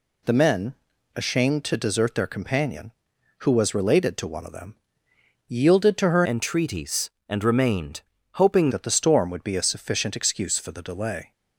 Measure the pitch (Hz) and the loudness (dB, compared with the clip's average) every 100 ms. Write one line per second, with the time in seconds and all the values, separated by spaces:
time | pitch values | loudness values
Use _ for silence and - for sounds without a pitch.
0 | _ _ - 120 156 98 107 - _ _ | _ _ 0 2 2 2 -4 -10 _ _
1 | _ - - 127 127 147 - 117 113 104 | _ -8 -2 0 2 0 -2 -4 -2 0
2 | 117 - 95 104 90 131 147 78 107 _ | 0 0 -4 -6 -4 -2 -2 -8 -14 _
3 | _ _ _ _ 147 120 104 104 98 165 | _ _ _ _ 2 2 2 0 2 2
4 | 180 85 80 80 85 87 90 - _ _ | 2 -4 -8 -10 -12 -14 -16 -20 _ _
5 | _ _ _ _ _ 120 147 190 208 202 | _ _ _ _ _ 2 4 6 4 4
6 | 190 175 175 117 - 170 165 90 71 - | 2 4 2 0 -2 -2 -2 -4 -4 -6
7 | - _ - 104 107 120 127 98 73 76 | -6 _ -6 0 2 2 2 0 -4 -12
8 | _ _ _ - 196 196 151 107 - - | _ _ _ 2 4 6 2 0 -2 0
9 | 165 143 90 87 - 92 - - - - | 4 4 2 -4 -4 -2 -2 -4 -4 -4
10 | 110 - - - 90 - - 90 85 90 | -4 -4 -4 -4 -4 -4 -6 -12 -12 -6
11 | 110 87 - _ _ | -6 -6 -12 _ _